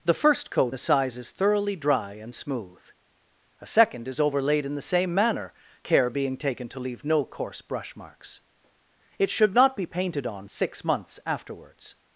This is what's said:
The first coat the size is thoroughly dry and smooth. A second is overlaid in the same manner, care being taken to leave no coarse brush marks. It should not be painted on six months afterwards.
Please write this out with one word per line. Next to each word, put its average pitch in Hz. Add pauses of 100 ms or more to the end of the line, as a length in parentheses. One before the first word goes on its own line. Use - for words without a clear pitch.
The 165
first -
coat 131
the 127
size 135
is 123
thoroughly 202
dry 135
and 110
smooth. 104 (800)
A -
second 127
is 131
overlaid 143
in 143
the 143
same 180
manner, 180 (300)
care 131
being 135
taken 127
to 131
leave 123
no 151
coarse -
brush -
marks. - (760)
It 196
should 202
not 262
be 185
painted 170
on 101
six -
months 135
afterwards. 92 (200)